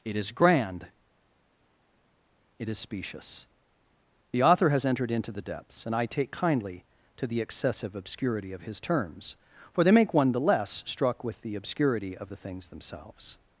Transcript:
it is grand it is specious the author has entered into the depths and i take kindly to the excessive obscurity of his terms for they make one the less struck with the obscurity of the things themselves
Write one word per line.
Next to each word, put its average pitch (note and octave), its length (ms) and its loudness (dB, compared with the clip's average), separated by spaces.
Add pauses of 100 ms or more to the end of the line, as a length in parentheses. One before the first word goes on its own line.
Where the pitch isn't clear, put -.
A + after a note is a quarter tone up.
it G#2 120 -6
is G#2 160 -4
grand A#2+ 560 2 (1700)
it A2 120 -6
is A2 100 -4
specious - 680 -10 (840)
the B2 100 2
author E3 300 8
has C3+ 140 2
entered B2+ 260 0
into A#2 200 -2
the G2 120 -8
depths - 420 -12
and A2+ 100 -2
i A#2 120 0
take C#3 240 -4
kindly G#2 540 -2 (320)
to B2+ 100 -4
the A#2 120 -2
excessive A2 560 -2
obscurity G2+ 560 -4
of F2+ 120 -10
his G#2+ 180 -10
terms A#2 540 -4 (380)
for F3 100 2
they F3+ 80 8
make A3 240 6
one C3+ 160 6
the B2 100 0
less C#3 460 0
struck - 360 -2
with A2+ 200 -8
the G#2+ 120 -6
obscurity G2+ 600 -2
of G2 140 -10
the G2+ 80 -10
things F#2 320 -10
themselves - 680 -12 (240)